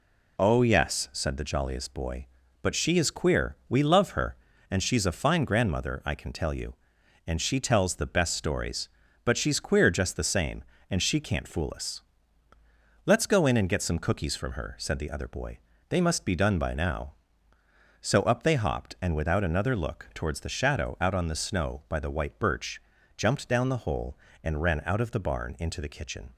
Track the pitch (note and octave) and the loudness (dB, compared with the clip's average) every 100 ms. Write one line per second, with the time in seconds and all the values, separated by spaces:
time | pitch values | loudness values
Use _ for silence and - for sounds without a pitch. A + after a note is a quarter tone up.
0 | _ _ _ - G2 A#2+ B2 G2 C#2 - | _ _ _ 2 4 6 6 6 4 -2
1 | - - - C2+ C#2+ C#2+ C2+ B1+ - - | -6 -4 -4 -4 -4 -2 -2 -6 -8 -8
2 | B1+ B1+ C2+ _ _ _ G2 - - F3 | -6 -8 -12 _ _ _ -4 0 0 2
3 | C3+ - F3 C3 B1 - _ B2 D3 F3+ | 0 0 2 2 0 -6 _ 2 4 4
4 | F#3+ - A#1 - _ _ _ F#2+ - B2 | 4 -2 -4 -6 _ _ _ -2 2 2
5 | F#2+ - C3+ E3+ B2 G#2 A2+ C2 B1+ C2+ | 2 0 0 2 2 2 2 0 -4 -6
6 | D2 D2 - - D#2+ C#2 A#1 - _ _ | -6 -6 -8 -4 -2 -2 -8 -12 _ _
7 | _ _ - E2 - C3 - A2+ F#2 - | _ _ -4 -2 0 -2 2 2 2 -2
8 | D2+ F2+ E2+ - E2+ C2 A#1 A#1 - _ | -2 0 0 -2 -2 -2 -4 -6 -10 _
9 | _ _ - A#2 D3+ C3+ - G3+ C3 F2+ | _ _ -2 0 0 -2 2 6 6 4
10 | F2+ - - G2+ D2 A1 - _ _ F#2+ | -2 -2 -2 0 -2 -6 -16 _ _ 0
11 | - D#3 D3+ D2+ - - C#2+ - - - | 0 -2 -2 -6 -4 -4 -4 -6 -10 -10
12 | _ _ _ _ _ _ _ _ _ _ | _ _ _ _ _ _ _ _ _ _
13 | - A3 - G3+ C#3+ A#2+ F#2 G2 - E2+ | 2 2 4 4 6 4 2 0 0 -2
14 | - G#2+ D2 - B1+ B1+ G#1+ - - C#2 | 0 -2 -4 -4 -6 -8 -10 -10 -6 -6
15 | D2 D2 B1+ - A#1+ A#1 _ _ _ D#3+ | -4 -8 -8 -10 -10 -12 _ _ _ 0
16 | F3 E3 - F2 G2+ F#2 C2 B1+ F2 A1+ | 0 0 -2 2 2 2 0 0 -2 -2
17 | B1+ - _ _ _ _ _ _ _ _ | -8 -16 _ _ _ _ _ _ _ _
18 | - G#2+ G2 B2 D#3+ D3 F2 A#1 - - | 2 4 4 2 2 2 0 -2 -8 -4
19 | F2+ D2+ D2+ F#2 F#2 F2 A#2+ A#2 C#2+ - | 0 0 2 2 2 0 0 -2 -4 -6
20 | - - D#2+ D2 - - C3 C#3 B1 - | -16 -6 -4 -4 -8 -2 0 0 -2 -2
21 | F#2 F#2+ E2+ D#2+ - F#2+ C#2 B1+ _ D#2+ | 0 0 -2 -4 -2 -2 -2 -6 _ -4
22 | C#2+ C#2+ D2 _ G#2+ C2 - - _ _ | -2 -4 -4 _ -2 -2 -6 -12 _ _
23 | _ - G2+ - - A#2+ C3 B2+ - C2+ | _ 0 0 0 0 0 0 -2 -4 -4
24 | B1 - - - D#2+ D2+ E2+ D2+ D2+ G#2 | -6 -12 -20 -8 -4 0 2 0 0 -2
25 | A#2+ G#2+ E2+ B1+ A#1+ - E2 - D2 - | -2 -2 -2 -4 -4 -4 -4 -4 -10 -10
26 | - - A#1+ | -12 -10 -12